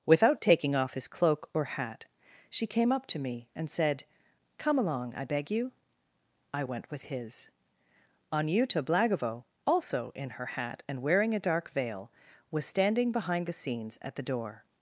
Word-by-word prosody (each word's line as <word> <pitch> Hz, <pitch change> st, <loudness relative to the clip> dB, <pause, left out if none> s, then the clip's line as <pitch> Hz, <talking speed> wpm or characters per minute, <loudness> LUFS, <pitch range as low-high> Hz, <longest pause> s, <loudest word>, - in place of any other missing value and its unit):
Without 220 Hz, -, +7 dB
taking 145 Hz, -4 st, +6 dB
off 130 Hz, -1 st, +1 dB
his 130 Hz, -1 st, +3 dB
cloak 155 Hz, -3 st, +2 dB
or 155 Hz, -2 st, +1 dB
hat, -, -, -6 dB, 0.4 s
she 225 Hz, -, +1 dB
came 235 Hz, +3 st, +3 dB
up 265 Hz, 0 st, 0 dB
to 155 Hz, -, +1 dB
me 120 Hz, -3 st, -6 dB
and 160 Hz, 0 st, -5 dB
said: 150 Hz, -3 st, +1 dB, 0.5 s
"Come 300 Hz, -2 st, +2 dB
along, 130 Hz, -, -1 dB
I 135 Hz, -, -5 dB
beg 145 Hz, +4 st, -2 dB
you." 235 Hz, +4 st, 0 dB, 0.8 s
I 145 Hz, 0 st, -1 dB
went 125 Hz, -3 st, -6 dB
with 145 Hz, -2 st, -8 dB
his. 125 Hz, -5 st, -8 dB, 0.8 s
Anyuta 160 Hz, -, +2 dB
Blagovo, 160 Hz, -, +1 dB, 0.2 s
also 290 Hz, -, +2 dB
in 135 Hz, -2 st, -7 dB
her 125 Hz, +3 st, -7 dB
hat 125 Hz, -2 st, -5 dB
and 135 Hz, -3 st, -5 dB
wearing 200 Hz, +10 st, +4 dB
a 210 Hz, -, +1 dB
dark 170 Hz, -3 st, 0 dB
veil, 115 Hz, -8 st, -3 dB, 0.4 s
was 155 Hz, -3 st, +1 dB
standing 220 Hz, -, +3 dB
behind 180 Hz, -7 st, -1 dB
the 170 Hz, -, -3 dB
scenes 115 Hz, -8 st, -5 dB
at 135 Hz, -, -9 dB
the 140 Hz, -, -4 dB
door. 115 Hz, -4 st, -5 dB
150 Hz, 170 wpm, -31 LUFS, 130-195 Hz, 0.8 s, Without